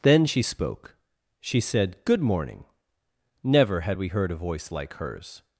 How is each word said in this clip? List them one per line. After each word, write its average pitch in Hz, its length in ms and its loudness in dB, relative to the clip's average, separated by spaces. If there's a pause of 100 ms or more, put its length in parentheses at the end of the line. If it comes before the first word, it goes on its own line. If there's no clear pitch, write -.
Then 156 220 6
she 139 200 0
spoke; - 540 -6 (440)
she - 200 -2
said, 98 440 -2
"Good 233 180 2
morning." 78 440 -2 (760)
Never 127 400 4
had 92 160 -4
we 95 120 -4
heard 95 240 -2
a 82 40 -4
voice 82 340 -6
like 73 240 -8
hers. - 480 -12 (180)